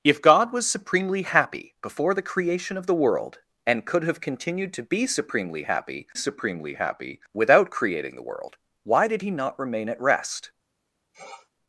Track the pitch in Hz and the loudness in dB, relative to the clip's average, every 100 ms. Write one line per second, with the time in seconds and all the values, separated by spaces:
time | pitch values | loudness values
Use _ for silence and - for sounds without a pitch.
0 | 147 143 160 165 233 240 233 208 - 185 | 4 6 8 8 6 -2 -2 -4 -2 -2
1 | 190 190 175 165 139 - - _ 107 - | 0 -4 2 2 2 -6 -14 _ -12 -2
2 | 160 196 190 - 175 180 - 190 180 170 | 0 0 -2 -2 0 -2 -4 -6 0 2
3 | 131 82 58 - _ _ - 117 - 175 | 4 2 -2 -14 _ _ -2 -2 0 0
4 | 160 156 - 131 - 180 190 190 113 196 | 0 -4 -6 -6 -6 -4 -6 -8 -4 -2
5 | 254 - - 113 90 80 73 80 - 69 | 0 -2 -2 -4 -4 -8 -2 -4 -4 -12
6 | - - 139 139 113 87 76 69 87 - | -10 -6 -6 -4 -6 -6 -10 -4 -4 -4
7 | 65 - _ 104 113 165 - - 110 82 | -12 -14 _ 0 6 6 6 -2 -2 -2
8 | 67 64 58 52 - - _ _ 104 127 | -6 -10 -12 -10 -12 -18 _ _ 0 2
9 | 214 214 202 165 131 - 131 110 110 113 | 2 -2 -4 -4 -4 -4 -6 -4 -4 -2
10 | 131 120 - - - _ _ _ _ _ | 2 2 0 -12 -14 _ _ _ _ _
11 | _ _ - - _ _ | _ _ -20 -20 _ _